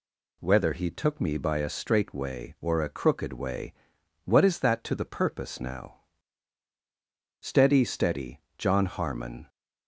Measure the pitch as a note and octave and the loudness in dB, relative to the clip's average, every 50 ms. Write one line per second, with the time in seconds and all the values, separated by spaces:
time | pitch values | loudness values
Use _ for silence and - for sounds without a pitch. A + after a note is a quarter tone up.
0 | _ _ _ _ _ _ _ _ - E2+ G2 G#2+ F2+ E2 D2 D2+ F2+ E2+ - - | _ _ _ _ _ _ _ _ 2 4 4 4 4 2 0 0 -2 -4 -4 0
1 | - D#3 D3 - A2 D#2+ D2+ D2 C2 D#2 D2+ D2+ D2 D2 - - - - A2+ G#2+ | -2 -2 0 0 -2 0 0 0 0 0 0 0 -2 -4 -4 -8 -2 0 2 2
2 | G2+ - - C#2 C2+ C2+ C2 B1 A#1 - - _ - E2 E2 D#2+ D2+ C#2+ _ - | 2 0 -4 -6 -6 -4 -6 -8 -10 -12 -14 _ -4 -2 0 0 -2 -2 _ 0
3 | - D#3+ - - D#2+ C2+ C2 A#1+ C2 C2 B1 G1+ G#1+ A1+ _ _ _ _ _ _ | 0 0 2 2 -6 -8 -6 -6 -6 -4 -4 -6 -6 -8 _ _ _ _ _ _
4 | _ _ _ _ _ - G#2 C3+ F3 G3 E3+ - - B2 A2+ - _ - C3 - | _ _ _ _ _ 2 4 4 4 4 2 2 0 0 0 0 _ -6 -4 -4
5 | - - - - F#3 E3+ - - C2 - - - B1+ B1+ C2 B1+ G1+ G1+ - _ | -4 -8 -4 -4 -4 -2 -2 -6 -10 -8 -8 -6 -6 -6 -6 -8 -10 -14 -18 _
6 | _ _ _ _ _ _ _ _ _ _ _ _ _ _ _ _ _ _ _ _ | _ _ _ _ _ _ _ _ _ _ _ _ _ _ _ _ _ _ _ _
7 | _ _ _ _ _ _ _ _ - - - C#3 C3+ C#3 C#3+ C3+ A#2+ - - - | _ _ _ _ _ _ _ _ -14 0 4 4 6 6 6 4 4 2 0 0
8 | - F2 E2 D2 C2 B1 - - _ _ _ - - F#2+ F#2+ G2+ G2 F2+ - - | 0 0 0 -2 -4 -8 -10 -14 _ _ _ -2 0 2 4 4 2 0 0 -4
9 | E2+ D2+ B1+ A#1 A#1+ A#1+ A#1+ A#1+ - - _ _ _ _ _ _ _ | -4 -4 -4 -4 -6 -8 -10 -12 -14 -16 _ _ _ _ _ _ _